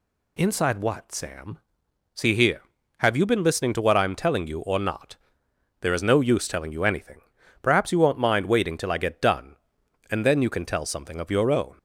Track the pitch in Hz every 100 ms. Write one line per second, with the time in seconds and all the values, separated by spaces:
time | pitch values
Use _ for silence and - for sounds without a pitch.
0 | _ _ _ - 185 - 147 101 107 98
1 | _ - 69 65 78 82 _ _ _ _
2 | _ - 120 107 117 80 _ _ _ _
3 | 117 123 202 240 165 - 127 117 110 104
4 | 95 95 165 120 80 98 - 95 98 -
5 | - - _ _ _ _ _ _ 92 87
6 | 101 143 123 113 - 90 80 78 101 82
7 | - - _ _ _ _ 131 160 - 175
8 | 156 131 117 104 92 117 87 80 98 85
9 | 87 - 120 73 65 - _ _ _ _
10 | _ 107 110 147 120 98 87 85 78 76
11 | 73 82 85 98 117 143 67 -